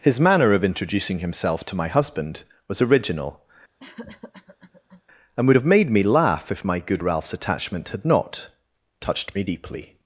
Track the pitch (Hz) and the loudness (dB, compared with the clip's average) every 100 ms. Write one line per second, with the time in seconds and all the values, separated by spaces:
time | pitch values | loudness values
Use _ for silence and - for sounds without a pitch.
0 | 147 120 170 190 117 101 95 87 85 101 | 4 4 4 4 4 4 2 -2 -2 0
1 | - 92 90 - 90 82 - 92 82 127 | 0 -2 -2 -2 -2 -4 -6 -6 0 0
2 | 147 - 78 87 - _ _ 98 123 135 | 0 -6 -8 -12 -16 _ _ -2 4 4
3 | - 82 71 - _ _ _ _ - - | 2 -6 -8 -12 _ _ _ _ -20 -18
4 | - - 226 190 _ _ - _ _ - | -18 -20 -20 -20 _ _ -20 _ _ -20
5 | _ _ _ - 127 135 139 202 170 107 | _ _ _ -2 4 4 4 2 4 2
6 | 101 143 151 82 - 98 98 90 - 92 | 4 2 2 -2 -4 -8 -4 -6 -2 -2
7 | 87 80 - - - 76 - 90 85 98 | 0 -2 -4 -6 -4 -4 -4 -8 -8 -6
8 | 156 120 - - - _ _ _ _ _ | 0 0 0 -12 -14 _ _ _ _ _
9 | - - - 98 95 85 - - - _ | -6 -6 -6 -6 -6 -8 -10 -14 -14 _